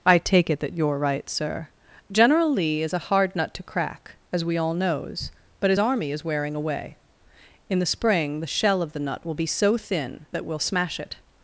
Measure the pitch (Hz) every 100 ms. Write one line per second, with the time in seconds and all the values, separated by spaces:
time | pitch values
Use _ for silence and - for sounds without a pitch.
0 | - 175 - 185 170 147 143 170 151 143
1 | 143 139 - - 151 156 156 _ _ -
2 | _ 208 233 320 320 247 160 156 160 175
3 | - 196 190 185 156 - - 185 156 -
4 | - - _ 180 165 170 160 170 185 143
5 | - - - - _ _ 190 190 226 254
6 | 147 151 160 151 147 151 151 143 - -
7 | _ _ - - - _ _ 180 180 -
8 | 226 185 147 151 160 - 214 190 160 151
9 | 143 131 170 156 165 - 202 226 - 175
10 | 131 - - 165 - 156 - 185 180 -
11 | - - _ _